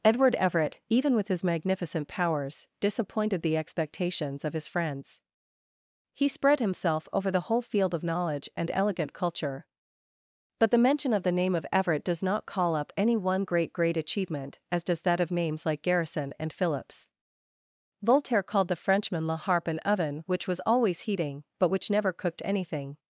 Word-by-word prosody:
Edward 245 +4 +6
Everett, 170 -5 +1
even 255 +4 +4
with 215 -4 +1
his 185 -4 -1
magnificent 170 -3 -1
powers, 155 -5 -2
disappointed 210 -2 -1
the 160 -1 +2
expectations 155 -2 -2
of 155 - -3
his 160 -1 -2
friends. 155 -6 -4 0.9
He 280 - +1
spread 280 +1 +4
himself 180 - 0
over 195 0 +1
the 185 -1 +1
whole 230 +6 +1
field 200 -6 0
of 170 - -2
knowledge 165 -4 -2
and 170 - -2
elegant 190 -6 0
culture; 150 -6 -3 0.9
but 225 -1 +4
the 240 - +6
mention 270 0 +4
of 205 - +2
the 180 - +1
name 180 +1 +1
of 170 - -2
Everett 175 -6 +2
does 175 0 -1
not 195 +3 -1
call 175 -4 0
up 150 -1 -3
any 225 +3 +3
one 190 -1 0
great 170 -3 0
great 170 -1 +1
achievement 155 -4 -3
as 175 -1 -1
does 170 -2 0
that 175 -1 +2
of 175 -1 0
names 165 -3 -1
like 155 -2 -1
Garrison 160 -5 0
and 155 0 -5
Phillips. 165 -7 -3 0.9
Voltaire 240 -2 +4
called 195 -1 +1
the 180 - 0
Frenchman 190 -3 +1
La 160 0 -1
Harpe 170 +1 0
an 160 -1 -1
oven 165 -6 -1
which 180 -1 -1
was 180 0 -1
always 225 -7 +3
heating, 155 -9 -3 0.2
but 180 - +5
which 190 +3 0
never 205 -2 +2
cooked 175 -1 -4
anything. 155 -7 -3
175 Hz, 175 wpm, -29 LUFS, 160-200 Hz, 0.9 s, Edward